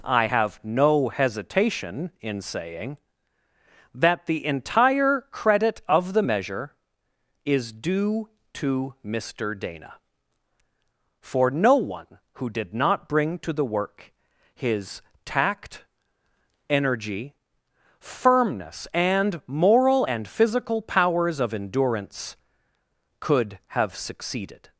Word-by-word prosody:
I 120 -3 +3
have 105 -3 +1
no 135 +4 +3
hesitation 145 - -1
in 105 -3 -6
saying 95 - -8 0.9
that 170 +6 +3
the 160 -3 -2
entire 260 - +3
credit 220 0 +2
of 180 +4 +3
the 215 0 +4
measure 105 - -3 0.7
is 135 -5 0
due 200 - -2 0.2
to 135 -3 -3
Mister 105 0 -5
Dana, 85 -5 -10 1.2
for 130 -1 +1
no 200 - +6
one 255 -8 -4
who 125 -2 -6
did 110 -4 -6
not 125 +5 +1
bring 155 +3 +1
to 165 - -5
the 150 -1 0
work 105 -4 -5 0.4
his 105 -6 -4 0.2
tact, - - -2 0.8
energy, 130 -3 -1 0.6
firmness, 255 -3 +1
and 185 0 +2
moral 230 - +5
and 115 -4 -3
physical 225 0 +1
powers 175 -5 +2
of 115 -3 -1
endurance, 110 +1 -3 0.8
could 115 -10 0
have - - -1
succeeded. - - -8
140 Hz, 100 wpm, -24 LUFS, -, 1.2 s, no